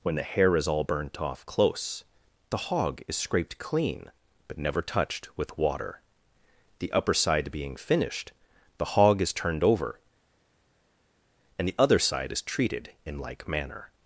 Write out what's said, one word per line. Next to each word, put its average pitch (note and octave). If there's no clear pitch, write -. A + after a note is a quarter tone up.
When E2+
the D2
hair F#2+
is D#2
all D2+
burnt D2+
off C#2+
close, -
the A2
hog F#2
is -
scraped -
clean, C#3
but D2
never D2
touched -
with -
water. C#2
The F2+
upper G2
side D2+
being C#2
finished, -
the D#2+
hog G2+
is F2
turned E2
over, F2
and F2
the F#2
other C3
side C2
is -
treated -
in D2
like C2+
manner. D2+